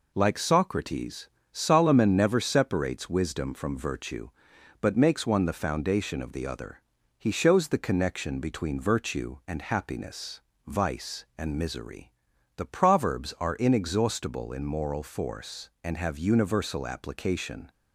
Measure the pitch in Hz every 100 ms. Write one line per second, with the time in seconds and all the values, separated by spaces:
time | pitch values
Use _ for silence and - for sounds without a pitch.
0 | _ 95 101 - - 170 190 82 - 65
1 | 60 - - _ _ - - 160 165 135
2 | 107 92 104 120 - 139 131 87 69 65
3 | - 90 87 - 67 67 73 67 69 64
4 | - 58 57 _ _ - - _ 107 101
5 | 151 - 117 104 85 - 80 78 76 101
6 | - 71 62 65 65 64 52 - _ _
7 | _ _ 113 - 160 185 160 139 - 92
8 | 92 - 80 67 76 - 80 67 64 113
9 | - 69 60 64 - 82 - 107 - 58
10 | 50 - - - _ _ - 73 92 62
11 | - - - - 80 73 82 65 57 50
12 | - _ _ _ _ - 90 - 185 190
13 | 104 62 62 - 85 - 123 123 82 98
14 | 113 - - 62 58 65 73 76 76 73
15 | 73 - 69 53 - - - _ 85 80
16 | 85 73 90 117 95 104 - 76 62 62
17 | - - 98 87 - 55 65 _ _